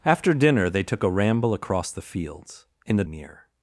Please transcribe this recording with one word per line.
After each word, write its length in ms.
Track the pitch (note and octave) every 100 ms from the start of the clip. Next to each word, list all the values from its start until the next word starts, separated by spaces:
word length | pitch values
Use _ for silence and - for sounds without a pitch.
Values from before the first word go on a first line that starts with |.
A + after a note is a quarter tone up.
After 300 | D#3 E3 F#3+
dinner 340 | D3+ D3 B2+ F2+
they 140 | F#2+
took 220 | G2 B2
a 80 | G2
ramble 420 | F#2 G#2 A2+ A#2
across 380 | G#2 - F#2 E2+
the 100 | -
fields, 640 | - F#2 D#2 D2+ - - _ _ -
in 80 |
the 80 | G#2 D#2
Mere. 420 | D#2 D2 - _ _